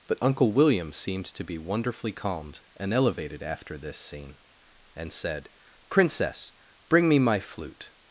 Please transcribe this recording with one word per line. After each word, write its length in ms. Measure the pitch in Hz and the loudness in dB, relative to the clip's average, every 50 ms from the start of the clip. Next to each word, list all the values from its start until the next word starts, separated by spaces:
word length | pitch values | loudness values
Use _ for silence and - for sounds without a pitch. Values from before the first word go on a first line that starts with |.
| _ | _
But 100 | - - - | -4 -2 2
Uncle 300 | - 135 135 - 139 110 | 2 0 4 4 2 4
William 420 | 104 127 156 156 120 92 82 78 73 | 6 6 6 6 4 2 0 -4 -6
seemed 320 | - - 95 95 95 90 | -6 -4 -4 -4 -4 -4
to 180 | - - - 85 | -8 -8 -10 -8
be 140 | 82 87 | -6 -6
wonderfully 540 | 80 80 82 101 113 117 127 113 - - 110 | -8 -4 -2 -2 0 0 -2 -4 -4 -6 -6
calmed 500 | 98 - - 101 90 80 76 76 71 - - _ _ | -6 -4 -4 -4 -4 -4 -6 -10 -14 -16 -20 _ _
and 160 | - 98 98 107 | -6 -4 0 2
elevated 500 | 127 135 117 80 - 78 73 85 - 78 | 4 4 2 2 0 -6 -8 -8 -8 -6
after 340 | 80 80 - - - 78 | -6 -6 -6 -6 -12 -12
this 220 | 73 71 76 71 - | -8 -8 -8 -8 -8
scene, 380 | - - 73 73 71 69 - - - _ _ _ _ - - - - - - | -8 -8 -8 -10 -12 -14 -16 -20 -20 _ _ _ _ -20 -20 -20 -20 -18 -12
and 180 | 76 85 82 - | -10 -8 -6 -6
said, 360 | - - 85 78 73 71 - _ - - - - - - - | -4 -4 -4 -4 -6 -8 -14 _ -20 -20 -20 -20 -20 -12 2
"Princess, 640 | - 196 185 160 - - 95 - - - - - - _ - - - _ _ _ | 4 4 4 4 2 -2 -2 -2 -2 -6 -10 -10 -12 _ -20 -20 -20 _ _ _
bring 180 | 160 170 175 | 4 4 6
me 120 | 160 151 139 | 6 6 6
my 200 | 131 120 107 98 | 6 4 2 0
flute." 520 | - - - - 80 69 - _ - - _ _ _ _ | -2 -6 -12 -12 -12 -12 -12 _ -20 -20 _ _ _ _